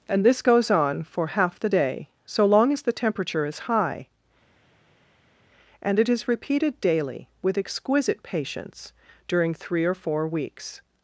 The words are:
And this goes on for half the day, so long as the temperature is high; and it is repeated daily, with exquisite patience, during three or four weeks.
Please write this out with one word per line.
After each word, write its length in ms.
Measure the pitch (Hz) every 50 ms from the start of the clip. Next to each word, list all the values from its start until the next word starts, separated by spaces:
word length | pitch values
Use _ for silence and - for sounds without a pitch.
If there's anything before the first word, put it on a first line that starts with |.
| _
And 180 | - 190 196 190
this 160 | 233 262 -
goes 300 | - 262 240 240 226 -
on 340 | 214 165 147 139 147 160 160
for 240 | - - 175 165
half 340 | 156 - 208 185 180 - -
the 100 | -
day, 420 | 208 196 180 143 127 135 - 151 _ _ _ _
so 200 | - - - 208
long 280 | 202 202 208 226 269 294
as 100 | 277 -
the 100 | - 226
temperature 520 | - - 220 214 - 185 - - 160 147
is 220 | 147 156 - -
high; 400 | - 233 220 185 143 131 - 131 _ _ _ _ _ _ _ _ _ _ _ _ _ _ _ _ _ _ _ _ _ _ _ _ _ _ _ _ _ _ _ _ _ _ _
and 160 | - 196 202 202
it 100 | 226 240
is 200 | 240 226 - -
repeated 520 | 240 226 - - 277 285 311 302 - _
daily, 480 | - 185 160 160 147 135 117 - - _ _ _
with 160 | - 190 180 202
exquisite 640 | 196 - - - _ - 269 285 269 - - -
patience, 680 | - - - 160 139 - - - - - - - - - _ _ _ - - _ _
during 260 | - 180 175 170 165
three 320 | 160 - - - 175 165 165
or 100 | 175 185
four 320 | 180 - 160 151 151 156
weeks. 540 | 160 165 160 139 - _ - - - - - _ _ _ _